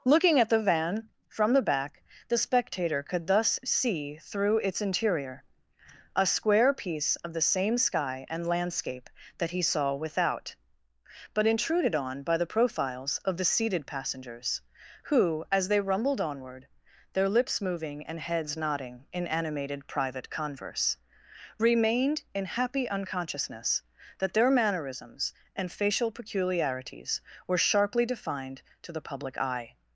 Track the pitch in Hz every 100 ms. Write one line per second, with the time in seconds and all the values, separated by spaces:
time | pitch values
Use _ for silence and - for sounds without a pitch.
0 | 254 311 359 294 214 220 208 160 165 214
1 | - _ _ - 220 262 185 139 143 -
2 | _ - _ 233 - 247 233 - 170 143
3 | 143 180 165 196 220 - - - 254 165
4 | 143 151 - 202 202 220 196 - 208 185
5 | 220 160 135 131 _ _ _ _ - -
6 | - - 190 - 214 208 254 269 185 156
7 | - - 170 160 - 180 202 240 - 165
8 | 139 131 135 165 170 175 175 - 135 127
9 | - - - - 165 180 - 160 139 139
10 | 156 - 165 123 - - _ _ _ _
11 | - - - - 214 226 - 339 277 156
12 | 131 135 143 165 175 220 240 - 135 127
13 | 139 - - 170 185 - 226 185 - 139
14 | 139 135 123 120 - - _ - - -
15 | - 285 180 156 - 196 185 208 196 196
16 | 247 254 160 139 131 127 131 _ _ -
17 | _ 190 196 214 254 - 190 175 156 147
18 | - 165 147 170 151 151 156 143 127 123
19 | - 180 175 165 160 147 139 143 - -
20 | 139 131 - - 151 135 90 - - -
21 | _ - - - - - 226 233 220 240
22 | 269 302 _ 202 190 - 247 277 254 196
23 | 196 185 170 - - 113 - - _ _
24 | - - 190 214 247 269 220 185 139 127
25 | 120 - - _ _ - 180 - 208 202
26 | 226 220 220 196 185 180 147 127 127 120
27 | 127 - - - - 180 - 202 202 240
28 | 240 247 185 139 135 131 _ _ - 156
29 | - 135 135 - 131 127 117 _ _